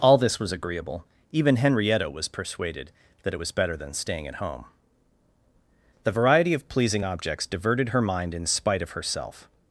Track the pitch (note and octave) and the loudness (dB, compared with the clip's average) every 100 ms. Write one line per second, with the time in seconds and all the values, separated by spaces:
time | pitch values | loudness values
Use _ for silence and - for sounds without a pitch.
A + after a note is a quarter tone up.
0 | C3 C3+ A#2+ - G2+ F2+ F2 F2 D#2+ E2+ | 8 8 6 0 -4 -4 -4 -6 -6 -10
1 | - _ _ D#3 D3 B2 C#3 B2 G#2 G#2+ | -12 _ _ 0 2 4 4 2 2 2
2 | D#2+ C#2+ - - F2+ - E2+ D2+ C2 _ | 0 -6 -8 -8 -10 -6 -6 -6 -14 _
3 | _ _ F#2+ F2 E2 - F2+ D#2+ C#2+ D2 | _ _ -6 -6 -4 -2 -2 -2 -8 -8
4 | - E2+ C#2+ - F#2 B1+ - _ _ _ | -6 -6 -8 -8 -8 -8 -16 _ _ _
5 | _ _ _ _ _ _ _ _ _ _ | _ _ _ _ _ _ _ _ _ _
6 | - G#2 B2 D#3 F3 D#3 - - A#2 G#2 | -4 2 4 4 4 -2 -2 0 2 0
7 | F#2+ F2 D#2+ D2+ - F#2 G#2 B2 B2 B2+ | -2 -4 -6 -6 -6 -2 0 0 0 0
8 | G#2+ F2+ F2 E2+ E2+ - - F#2+ E2+ E2+ | 0 -2 -4 -4 -4 0 0 0 -2 -8
9 | - - A#1+ - - _ _ | -6 -6 -8 -14 -20 _ _